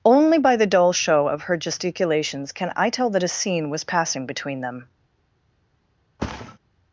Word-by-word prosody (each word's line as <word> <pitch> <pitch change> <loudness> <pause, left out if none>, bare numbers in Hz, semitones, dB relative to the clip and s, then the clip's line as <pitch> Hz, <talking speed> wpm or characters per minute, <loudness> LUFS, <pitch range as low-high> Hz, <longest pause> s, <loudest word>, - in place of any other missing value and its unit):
Only 300 +8 +6
by 265 -3 +5
the 220 -2 +3
dull 180 -3 +4
show 155 -5 +3
of 145 - -4
her 180 -1 -1
gesticulations, 155 -4 -3
can 180 -2 -6
I - - +2
tell 245 +1 -1
that 190 -2 0
a - - +1
scene 170 -4 -2
was 155 +2 -5
passing 165 -6 -1
between 135 0 -7
them. 125 0 -9
175 Hz, 155 wpm, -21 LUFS, 150-195 Hz, -, Only